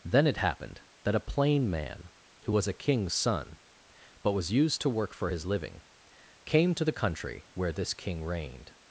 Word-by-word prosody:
Then - - +5
it - - +2
happened - - -2 0.2
that - - +2
a - - +4
plain 140 -4 +2
man, 75 -7 -6 0.4
who 105 - -1
was 105 -1 +3
a 100 - 0
King's 105 -6 0
son, - - 0 0.6
but 105 - +3
was 95 0 -1
used 150 +4 +4
to 145 - +2
work 110 -5 -1
for 90 - -3
his 85 -1 -4
living, 100 +1 -3 0.6
came 170 +3 +5
to 160 - 0
the 155 - +2
country 95 -9 -4
where 90 -2 -1
this - - -2
King 80 -3 -6
reigned. 75 -7 -7
100 Hz, 190 wpm, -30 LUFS, 85-140 Hz, 0.6 s, Then